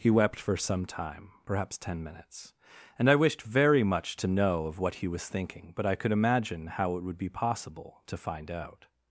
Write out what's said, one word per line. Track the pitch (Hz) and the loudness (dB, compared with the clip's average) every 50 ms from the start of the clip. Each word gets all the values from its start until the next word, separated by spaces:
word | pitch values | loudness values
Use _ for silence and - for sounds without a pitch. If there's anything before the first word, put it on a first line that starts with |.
He | - 117 | 6 6
wept | 110 113 107 101 - - | 6 6 4 4 0 -4
for | - - 98 | -2 -2 -2
some | 90 - - 98 92 90 | -2 0 -2 -2 -2 -4
time, | - - - 82 78 76 - 101 98 - _ _ | -6 -6 -8 -8 -8 -10 -12 -18 -20 -20 _ _
perhaps | - 101 98 95 - - | -4 -2 -2 -2 -4 -8
ten | - - 95 87 82 | -10 -8 -6 -6 -6
minutes, | 80 78 78 - - _ - - - - _ _ _ - - - - - _ | -8 -10 -12 -14 -18 _ -18 -18 -18 -18 _ _ _ -20 -20 -20 -20 -20 _
and | - 120 | 2 6
I | 131 143 | 6 6
wished | 143 156 156 - - - | 6 6 2 2 0 -12
very | 113 107 135 143 147 151 135 113 | 0 2 4 6 6 6 6 6
much | 98 92 82 - - - | 4 2 0 -2 -6 -6
to | - - | -2 -2
know | 92 92 98 101 98 87 82 80 | 0 2 4 4 4 2 0 -2
of | 80 78 101 | -4 -4 -2
what | 92 90 90 | -2 -2 -2
he | - - | -2 -4
was | 90 85 85 - - | -4 -4 -6 -8 -6
thinking, | - 98 92 - - - - 85 - | -6 -6 -6 -6 -10 -16 -18 -12 -8
but | - 104 | -4 -2
I | 101 95 | -2 -2
could | - - 110 | 0 0 0
imagine | 107 104 107 117 123 123 110 - 90 82 80 | 2 4 4 4 2 2 0 -2 -8 -8 -8
how | 80 - - 95 90 90 | -8 -4 -2 -2 0 0
it | 90 90 | -2 -4
would | 92 87 90 | -6 -6 -6
be | 98 90 | -6 -6
possible | - - - 117 117 - - - 78 80 - - - _ _ | -4 -2 -2 -2 -2 -4 -8 -14 -14 -14 -16 -16 -18 _ _
to | - - | -12 -10
find | - - 87 80 78 78 82 | -8 -6 -8 -8 -8 -10 -10
out. | 85 85 - - - _ - _ _ _ _ _ | -8 -8 -10 -10 -14 _ -20 _ _ _ _ _